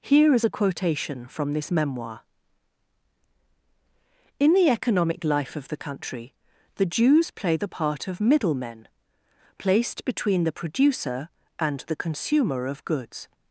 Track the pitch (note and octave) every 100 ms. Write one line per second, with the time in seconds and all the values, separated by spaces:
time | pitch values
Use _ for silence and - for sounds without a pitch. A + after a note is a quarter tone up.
0 | - D4 D4+ B3+ A3 - G3 F3+ F#3 D3+
1 | - C3 B2 - D3 D3+ - E3+ D3 B2+
2 | A#2 A2+ _ _ _ _ _ _ _ _
3 | _ _ _ _ _ _ _ _ _ _
4 | _ _ _ _ D4 F#4 E4+ A#3 - F#3
5 | E3 E3 D#3 D3 C3+ D3+ - D3 D3+ C3+
6 | - B2 A#2+ _ _ _ _ - F#3 A#3
7 | A#3+ D4+ E4 - F#3 D#3+ G3 - D3+ D3
8 | - F3+ G#3+ D4 F#3 C3+ A#2+ A2+ A2+ _
9 | _ _ _ _ _ _ G3 G3+ A#3 -
10 | - - G#3+ F#3 E3 - E3 G#3 C#4+ B3+
11 | C3+ B2 D#3 _ _ - D#3 C#3 - D#3
12 | E3+ D#3 - D4+ G#3+ C3 B2+ C#3 - D3
13 | A#2 - - _ _